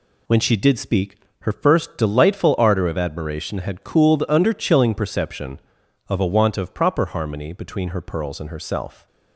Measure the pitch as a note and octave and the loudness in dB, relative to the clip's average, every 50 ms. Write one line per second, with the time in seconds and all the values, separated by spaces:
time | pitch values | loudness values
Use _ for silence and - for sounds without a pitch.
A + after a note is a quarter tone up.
0 | _ _ _ _ _ _ A#2 A2+ - - A#2+ G2+ A2+ C#3 C3 - - - A#2+ G2 | _ _ _ _ _ _ 0 0 2 0 -2 2 2 2 2 2 -2 -2 0 0
1 | G2 G2+ - _ _ _ _ _ - A2+ - _ - C#3+ D#3 E3 - - _ - | 0 -2 -8 _ _ _ _ _ -6 -6 -6 _ 4 4 4 4 0 -6 _ -2
2 | A#2+ G2+ G#2 A#2+ B2+ G3 F#3+ - - D#3+ C#3 - A#2 G#2+ G2+ F#2+ F2+ E2+ D#2 F2+ | 0 2 4 4 4 4 4 2 0 0 2 4 4 4 4 2 0 0 0 -2
3 | F2 E2+ D2+ E2+ D#2+ D#2 D2+ D2+ - - G#2+ F#2+ E2+ G2+ F#2 F2+ _ - - D#3+ | -2 -2 -4 -6 -6 -4 -6 -6 -6 -6 -8 -6 -6 -6 -8 -10 _ -2 2 4
4 | D#3 D#3 D#3 C#3 D3 - D3+ D#3+ F#3 A3 A3 - - - F3 C#3 B2 A#2 G#2+ - | 4 4 4 2 0 0 2 2 2 0 -2 -4 0 2 4 4 4 2 0 -2
5 | G#2+ - - F#2+ E2+ - - - D2+ C2+ C#2 - _ _ _ _ _ _ _ _ | -4 -4 -2 -4 -4 -4 -6 -10 -10 -10 -10 -12 _ _ _ _ _ _ _ _
6 | _ _ G2+ F2+ F#2+ F2 F2+ G#2+ A2 A2 - G#2+ F#2 - _ - E3 F#3 - - | _ _ -2 -2 0 2 2 2 2 2 0 -2 -6 -8 _ -2 -2 -2 0 -2
7 | G#2 - - F2 D#2+ D2+ D2 D2 D2 D2+ F2 - F2+ - - G2+ F#2 F2 F2 F#2 | -4 -2 -2 -6 -4 -4 -6 -8 -8 -10 -8 -10 -12 -8 -6 -4 -4 -4 -4 -6
8 | - - - E2 D2+ C#2+ C#2+ - D#2 D2+ D#2+ D#2 - - - D2+ G#1 - - _ | -8 -6 -6 -6 -6 -6 -6 -8 -10 -10 -10 -10 -8 -6 -6 -6 -6 -8 -14 _
9 | _ _ _ _ _ _ _ | _ _ _ _ _ _ _